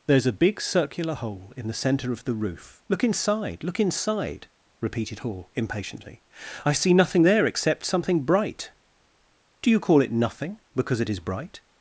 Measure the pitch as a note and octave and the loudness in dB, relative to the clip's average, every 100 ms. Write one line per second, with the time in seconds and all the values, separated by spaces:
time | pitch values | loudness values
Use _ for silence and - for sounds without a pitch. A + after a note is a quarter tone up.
0 | - C#3 B2 G2+ F3 G#3 - F#3 C#3+ - | 4 4 4 2 0 2 -2 0 -2 -4
1 | E3 D3 A#2 G2 F#2+ - G#2+ A2 C3+ C3+ | -6 -4 -6 -8 -12 -8 -8 -2 0 0
2 | B2+ A#2 - A2+ G#2 E2+ - - _ F#3+ | -2 -4 -4 -2 -4 -6 -16 -20 _ 0
3 | A#3+ G#3 - G#3+ E3 F2 E3+ F3 G3+ - | 0 0 -2 -2 -4 -6 -6 0 0 0
4 | - G#3+ A2 D2+ - _ _ _ A2+ B2 | -4 -2 -4 -8 -14 _ _ _ -6 -4
5 | A2 G2+ B2 F#2+ F2 - A2+ G#2+ - - | -6 -6 -8 -8 -8 -6 -6 -6 -10 -14
6 | - - _ - - - D3 C#3+ F#3 F3+ | -16 -20 _ -20 -18 -4 -2 0 4 6
7 | F3+ F3+ E3 G#3+ C3+ - D#3 D#3 - F#3 | 6 6 6 6 2 0 -2 -2 -2 -2
8 | F3+ E3+ C3 F#3 G3 - - _ _ _ | 0 0 2 0 0 -8 -16 _ _ _
9 | _ _ _ _ _ _ - A3 - D3+ | _ _ _ _ _ _ 2 2 6 4
10 | A#2 A#2 A#2 - D#3+ G#3+ _ B2 - A#2 | 4 0 0 -2 -10 -10 _ -4 -2 0
11 | G#2+ F#2+ E2+ F#2+ E3 - _ _ | 0 -4 -4 -8 -10 -18 _ _